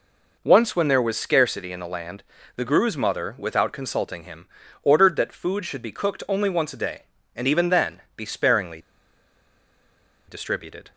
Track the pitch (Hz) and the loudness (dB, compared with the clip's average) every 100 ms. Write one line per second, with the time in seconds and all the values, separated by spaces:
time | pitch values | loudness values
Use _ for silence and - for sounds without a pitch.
0 | _ _ _ _ 131 196 233 - 156 135 | _ _ _ _ 6 6 6 0 2 2
1 | 117 110 - 139 123 101 90 90 87 90 | 2 -2 2 4 4 0 -8 -8 -6 -8
2 | 85 98 _ - - - 123 151 233 151 | -8 -12 _ -20 -16 -8 0 2 0 0
3 | 110 87 87 123 101 104 107 - 135 120 | 0 0 -6 -6 -4 -2 -2 -4 -6 -4
4 | 101 87 82 80 - - - - 139 156 | -4 -8 -14 -18 -18 -20 -20 -4 2 6
5 | 190 147 - - 175 202 180 131 113 - | 6 4 -4 -4 -4 -4 -6 -8 -10 -4
6 | 202 - - 196 202 175 151 113 98 78 | -4 -4 -4 -2 0 -2 -4 -4 -6 -6
7 | _ _ _ 113 127 156 175 180 87 82 | _ _ _ -4 0 2 2 0 0 -8
8 | _ - 107 - 135 113 90 82 _ _ | _ -14 -12 -2 2 2 0 -12 _ _
9 | _ _ _ _ _ _ _ _ _ _ | _ _ _ _ _ _ _ _ _ _
10 | _ _ _ - - 98 82 76 - | _ _ _ -14 -6 -6 -6 -18 -20